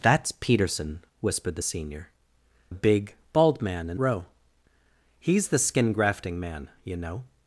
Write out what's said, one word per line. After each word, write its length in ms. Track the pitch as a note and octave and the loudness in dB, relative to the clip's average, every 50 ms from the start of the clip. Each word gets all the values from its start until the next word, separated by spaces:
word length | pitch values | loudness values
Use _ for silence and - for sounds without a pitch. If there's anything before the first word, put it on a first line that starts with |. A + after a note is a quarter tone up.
"That's 300 | - A2+ C#3 D#3+ - - | 6 4 4 4 0 -6
Peterson," 720 | - _ - - A#2+ G2+ G2 F2 - - D#2 D#2 D#2 D#2+ - _ _ _ | -10 _ 0 2 2 2 2 0 -2 -6 -6 -8 -8 -10 -14 _ _ _
whispered 360 | - G2+ - - - F#2 D#2+ | -2 -2 -2 -2 -6 -6 -6
the 60 | E2+ | -4
senior, 500 | E2 - - F2 D#2 D2 D2 D2 F2 - _ _ _ _ _ _ _ _ _ _ _ _ | -6 -6 -6 -6 -8 -8 -10 -12 -14 -18 _ _ _ _ _ _ _ _ _ _ _ _
"big, 460 | F#2 F2+ - G#2+ G#2 G2+ G2+ G2+ - _ _ _ | -10 2 4 4 4 4 2 -4 -14 _ _ _
bald 300 | - D#3 D#3+ D#3+ C#3+ - | 2 4 4 4 4 2
man 260 | A2+ G2 F2+ F2 E2+ E2+ | -4 -4 -4 -4 -6 -6
in 120 | F2 A2 | -4 -2
row. 280 | C3 C3 A#2 F#2 F2 - _ _ _ _ _ _ _ _ _ _ _ _ _ _ _ _ _ _ | 0 0 0 -2 -6 -12 _ _ _ _ _ _ _ _ _ _ _ _ _ _ _ _ _ _
He's 300 | - D#3+ F3+ G#3 G3 - | 0 2 2 2 2 2
the 100 | - C#3 | 0 0
skin 340 | - - - C#3 A#2+ A2+ | 0 2 2 2 2 2
grafting 460 | G#2+ G#2 G#2 G2+ G2+ - - F#2+ F2 F2 | 2 2 2 2 2 -2 -6 -8 -6 -6
man, 320 | F2+ E2+ D#2+ D2 C#2 - _ _ _ | -6 -8 -8 -10 -12 -14 _ _ _
you 100 | F#2 F2+ | -8 -8
know. 300 | F2 E2+ E2 F2 A#2+ B2+ - _ _ _ | -6 -6 -6 -8 -8 -10 -14 _ _ _